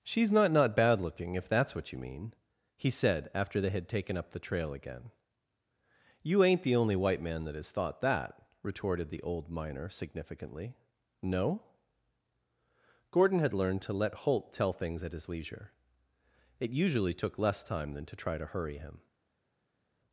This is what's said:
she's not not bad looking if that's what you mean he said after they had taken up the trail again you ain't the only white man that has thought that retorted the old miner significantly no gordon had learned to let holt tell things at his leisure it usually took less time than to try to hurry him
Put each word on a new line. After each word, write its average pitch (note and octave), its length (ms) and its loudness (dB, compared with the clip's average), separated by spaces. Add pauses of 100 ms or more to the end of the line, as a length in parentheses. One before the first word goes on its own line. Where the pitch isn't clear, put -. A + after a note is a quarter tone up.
she's A3+ 280 2
not G#3 200 6
not C#3 240 6
bad A#2 240 6
looking F2 360 -4
if F#2 120 -4
that's A2+ 280 2
what E2 160 -6
you B1+ 80 -8
mean C2+ 340 -10 (420)
he - 140 -2
said F2 460 2
after G2 260 0
they F#2+ 80 0
had F#2 180 -4
taken G2 300 -4
up E2 140 -8
the - 80 -8
trail D#2+ 340 -4
again C2 380 -12 (1120)
you F#3+ 200 6
ain't F3+ 200 6
the B2 120 4
only A2 200 6
white F#2+ 260 2
man E2 220 -4
that D#2 120 -6
has D#2 160 -8
thought F2+ 300 -4
that A2 480 -2 (140)
retorted F2+ 460 -4
the D#2 120 -8
old E2 280 -6
miner D#2 400 -6
significantly E2 840 -10 (460)
no F#2 400 0 (1500)
gordon F#3+ 280 4
had C#3+ 140 2
learned F#2+ 300 0
to A2 100 -6
let G2+ 320 -2
holt - 280 0
tell G2 200 0
things E2+ 300 -6
at E2 80 -8
his D#2+ 180 -12
leisure - 440 -10 (840)
it A#2+ 120 -4
usually C3 420 2
took - 240 -4
less G2+ 260 0
time D2+ 300 -6
than D2 140 -8
to - 80 -14
try D#2+ 240 -4
to D2+ 80 -6
hurry D#2 320 -6
him D2+ 220 -14 (1120)